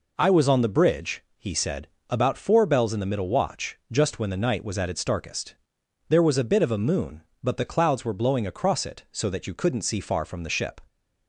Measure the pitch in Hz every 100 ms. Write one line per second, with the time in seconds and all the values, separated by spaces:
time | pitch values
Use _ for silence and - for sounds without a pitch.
0 | _ - 165 180 135 131 117 107 170 73
1 | 87 - _ _ 101 85 - 71 - _
2 | _ 117 127 139 - 226 196 139 113 107
3 | 98 101 92 131 78 - - - _ 117
4 | 151 - 104 92 117 104 110 95 87 90
5 | - 101 - - - _ _ _ _ _
6 | _ 160 165 135 117 214 151 107 113 175
7 | 76 76 _ _ 123 - 127 - 170 135
8 | 120 95 123 135 98 - 190 165 - -
9 | _ - 107 90 - 90 175 123 - 104
10 | - 90 78 87 82 - - - - _
11 | _ _